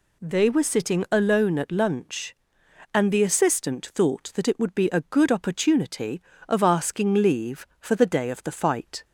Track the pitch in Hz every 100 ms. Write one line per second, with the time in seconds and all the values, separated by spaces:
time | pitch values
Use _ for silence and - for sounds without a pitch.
0 | _ _ 170 185 214 277 294 269 - 180
1 | 190 214 208 208 208 151 143 180 214 127
2 | - - - _ _ _ _ _ - 208
3 | 202 208 202 - 370 - - 127 - -
4 | 190 - - - 214 - 220 - 185 175
5 | - 277 311 220 - 180 - 302 143 -
6 | 110 147 _ _ - 208 196 170 - -
7 | 202 202 202 127 113 139 - _ - 214
8 | 226 143 123 127 156 - 165 120 - -
9 | -